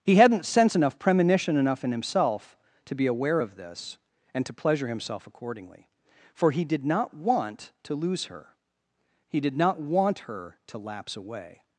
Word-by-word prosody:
He 195 - +5
hadn't 230 -1 +8
sense 225 -3 +4
enough, 145 -7 +2
premonition 185 -3 +3
enough 135 -1 +1
in 125 - -1
himself, 115 -1 -2 0.3
to 140 - -8
be 135 0 0
aware 135 +6 0
of 100 -10 -4
this 85 -2 -12 0.4
and 130 0 -2
to - - -11
pleasure 155 -5 -1
himself 115 -2 -8
accordingly. 115 -7 -13 0.4
For 165 -2 +3
he 175 +4 -2
did 150 -3 -3
not 155 +1 -1
want 155 - -2
to 150 - -5
lose 175 +4 -3
her: - - -18 0.7
he 150 - -2
did 140 -1 -2
not 175 +1 +2
want 190 +6 0
her 85 -2 -13
to 115 - -12
lapse 105 -2 -10
away. - - -14
150 Hz, 175 wpm, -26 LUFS, 120-175 Hz, 0.7 s, hadn't